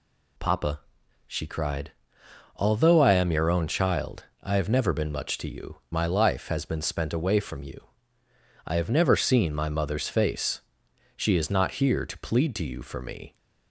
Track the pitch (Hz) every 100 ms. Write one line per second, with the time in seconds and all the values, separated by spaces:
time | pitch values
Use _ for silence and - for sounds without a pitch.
0 | _ _ _ _ 90 90 73 73 _ _
1 | _ _ _ - 76 - 76 71 71 _
2 | _ _ - - - - 104 107 160 170
3 | 127 92 90 78 82 87 80 - 95 85
4 | 67 50 - _ - 101 92 127 107 76
5 | 76 73 - - 78 - - - _ 82
6 | 85 95 107 62 - 80 - 80 - -
7 | 80 82 85 104 - 69 69 67 - _
8 | _ _ _ _ _ - - 87 82 135
9 | 160 107 - 127 85 73 78 76 73 76
10 | - - 98 - - - _ _ _ _
11 | _ - - 87 78 98 92 - 139 76
12 | 67 - - 117 151 - 76 62 - 65
13 | 60 50 - _ _ _ _